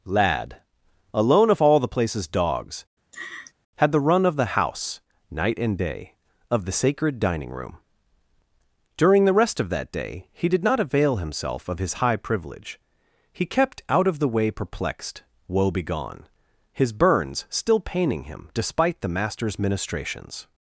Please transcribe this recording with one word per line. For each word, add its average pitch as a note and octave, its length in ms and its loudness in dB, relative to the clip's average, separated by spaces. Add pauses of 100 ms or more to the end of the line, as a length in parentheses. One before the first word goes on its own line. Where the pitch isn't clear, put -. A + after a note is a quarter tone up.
Lad, F2+ 560 0 (520)
alone D3+ 380 4
of F3+ 100 2
all D3+ 180 6
The B2 80 0
Place's A2 400 -2
dogs, C#2+ 580 -4 (920)
had D3+ 160 2
the D3+ 80 4
run F3 240 4
of E3+ 100 2
the C3 220 0
house, - 420 -2 (320)
night F2 260 -2
and G#2 220 -2
day, D2 380 -6 (360)
of G#2 140 0
the F#2 60 -4
sacred C#3+ 480 0
dining E2 320 -2
room. B1+ 260 -12 (1200)
During G3 280 6
the F#3+ 80 4
rest A3 280 2
of F#2+ 80 -2
that D2 220 -4
day C#2 420 -8
he - 160 -2
did E3+ 140 2
not A#3+ 160 2
avail C#3+ 380 2
himself D2+ 520 -6
of F2 100 -4
his F#2 160 -4
high A#2+ 220 0
privilege. - 640 -6 (520)
He - 140 -4
kept - 460 0
out F3 160 4
of E3 120 0
the C#3+ 100 0
way A2 200 2
perplexed, - 760 -8 (260)
woe F#2+ 240 2
begone, D2 560 -6 (440)
his B2 200 0
burns G#2+ 560 2
still - 320 0
paining B2 440 -2
him - 280 -14
despite E3 480 -2
the G2 80 -4
Master's G#2 500 -4
ministrations. - 880 -4 (200)